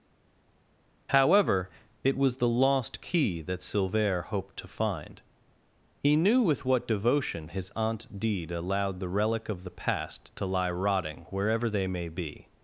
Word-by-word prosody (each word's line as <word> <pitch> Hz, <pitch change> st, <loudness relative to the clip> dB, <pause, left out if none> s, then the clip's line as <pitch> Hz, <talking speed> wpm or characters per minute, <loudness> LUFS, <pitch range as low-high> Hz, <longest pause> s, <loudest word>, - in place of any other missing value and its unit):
However, 135 Hz, -, +5 dB, 0.3 s
it 135 Hz, +1 st, +3 dB
was 135 Hz, -2 st, +2 dB
the 120 Hz, -2 st, +2 dB
lost 130 Hz, +1 st, +2 dB
key 110 Hz, -, 0 dB
that 90 Hz, +3 st, -4 dB
Silvère 95 Hz, -1 st, 0 dB
hoped -, -, -5 dB
to -, -, -7 dB
find. -, -, -4 dB, 0.8 s
He 145 Hz, +1 st, +4 dB
knew 200 Hz, +11 st, +5 dB
with 160 Hz, -, +2 dB
what 130 Hz, -1 st, +2 dB
devotion 110 Hz, -, 0 dB
his 95 Hz, +2 st, -5 dB
aunt 110 Hz, -2 st, -3 dB
Dide 95 Hz, -7 st, -1 dB
allowed 95 Hz, +2 st, -1 dB
the 95 Hz, -, -3 dB
relic 105 Hz, +4 st, 0 dB
of 95 Hz, -4 st, -5 dB
the 90 Hz, -, -8 dB
past -, -, -3 dB
to -, -, -2 dB
lie 95 Hz, -1 st, 0 dB
rotting 90 Hz, -4 st, -1 dB
wherever 110 Hz, +4 st, +1 dB
they 100 Hz, -3 st, 0 dB
may 90 Hz, -2 st, -3 dB
be. 80 Hz, -2 st, -7 dB
100 Hz, 150 wpm, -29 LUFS, 90-125 Hz, 0.8 s, However